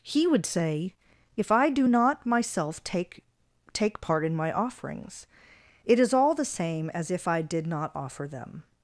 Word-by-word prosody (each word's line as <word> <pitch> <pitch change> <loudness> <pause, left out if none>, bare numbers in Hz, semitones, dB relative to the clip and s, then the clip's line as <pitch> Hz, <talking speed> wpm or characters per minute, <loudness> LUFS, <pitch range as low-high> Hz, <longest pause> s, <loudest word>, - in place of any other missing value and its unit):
He 305 +4 +1
would 260 - +3
say, 165 +1 -2 0.4
"If 215 -1 -3
I 255 +7 +6
do 275 -3 +2
not 245 +3 +4
myself 225 -10 -1
take 175 -2 -6 0.5
take 210 -1 -1
part 160 -2 0
in 160 0 -1
my 160 0 -1
offerings, 210 +9 -6 0.6
it 240 +2 +5
is 250 +1 +4
all 280 +5 +5
the 300 -4 -2
same 165 -5 -4
as 170 0 -6
if 180 0 -4
I 165 -1 +1
did 160 +1 -4
not 155 -2 -4
offer 135 +1 -8
them." 135 -4 -14
180 Hz, 175 wpm, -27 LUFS, 160-240 Hz, 0.6 s, I